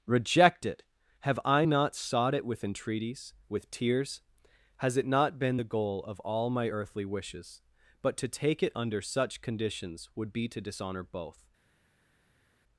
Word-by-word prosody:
"Reject 155 - +7
it! - - -5 0.4
Have 135 -4 +1
I 140 +2 +7
not 145 -2 +4
sought 125 +2 +1
it 140 - 0
with 115 -2 -5
entreaties, 110 +5 -5 0.2
with - - -5
tears? 125 +3 0 0.6
Has 130 -1 0
it 135 - +3
not 135 +1 +3
been 130 -2 +2
the 120 -1 0
goal 105 -3 -2
of 105 -3 -10
all 115 +2 -1
my 120 -2 0
earthly 105 -1 -4
wishes? 95 -8 -8 0.4
But - - 0
to 130 - -2
take 145 +5 0
it - - +2
under 115 -3 -2
such 130 +6 -1
conditions 105 -7 -5
would 110 -2 -6
be 115 0 -2
to 115 - -9
dishonor 95 -3 -7
both. 90 - -11
115 Hz, 160 wpm, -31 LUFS, 105-130 Hz, 0.6 s, Reject